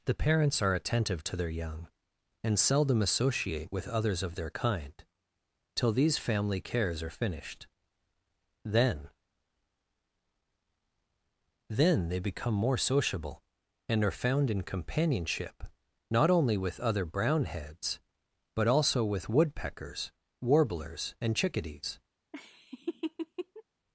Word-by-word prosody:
The 125 - +1
parents 150 -5 +3
are 95 -1 +4
attentive 95 -2 -1
to 90 - -3
their 90 -2 -2
young 80 0 -7 0.6
and 110 -2 +1
seldom 135 -1 +5
associate 95 - +1
with 95 -1 -5
others 110 -6 0
of 90 -3 -4
their 80 -2 -5
kind 85 -12 -2 0.8
till 120 - +3
these 145 +7 +3
family 105 -4 -1
cares 90 -8 -2
are 80 - -6
finished. 80 -2 -6 1.0
Then 110 - +2 2.6
Then 110 - +3
they 90 +1 -1
become 105 +5 -3
more 120 +5 +2
sociable 85 - 0 0.4
and 110 -2 +2
are 100 - 0
found 135 +2 +2
in 100 -4 -1
companionship 95 - -2 0.5
not 145 +10 +5
only 140 - +4
with 95 -1 -4
other 105 -6 0
Brown 110 - +1
heads 75 0 -5 0.5
but 110 0 +2
also 130 -2 +4
with 100 -3 -3
woodpeckers, 150 +6 0 0.3
warblers 115 - +1
and 115 -2 0
chickadees. 185 - -2
105 Hz, 115 wpm, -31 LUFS, 85-125 Hz, 2.6 s, seldom